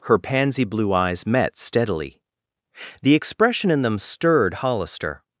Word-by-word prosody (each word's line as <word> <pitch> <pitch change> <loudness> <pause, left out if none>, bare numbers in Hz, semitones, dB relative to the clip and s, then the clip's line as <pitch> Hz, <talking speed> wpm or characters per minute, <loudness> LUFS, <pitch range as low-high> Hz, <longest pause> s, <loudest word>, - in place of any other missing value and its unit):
Her - - +4
pansy 135 0 0
blue 110 -4 -2
eyes 90 -1 0
met 125 +4 0
steadily. 100 - -2 0.8
The 140 +3 +6
expression 220 +6 +1
in 150 -4 +2
them 115 -4 -1
stirred 165 +10 +1
Hollister. 130 -3 -4
125 Hz, 135 wpm, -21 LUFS, 105-140 Hz, 0.8 s, The